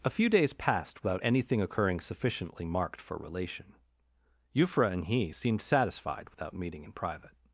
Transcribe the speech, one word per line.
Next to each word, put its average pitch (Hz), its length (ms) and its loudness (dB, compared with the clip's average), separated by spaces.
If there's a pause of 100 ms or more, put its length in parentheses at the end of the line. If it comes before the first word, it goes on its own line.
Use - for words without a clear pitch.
A 131 60 2
few 226 200 2
days 180 240 6
passed - 500 -2
without 92 180 0
anything 120 400 2
occurring 92 380 2
sufficiently - 680 -4
marked 85 360 -2
for - 160 -8
relation. - 580 -8 (800)
Euphra 127 380 2
and 90 120 -2
he 104 280 0
seemed 110 320 0
satisfied - 680 0
without - 240 -10
meeting 80 320 -8
in 73 100 -16
private. - 440 -8 (160)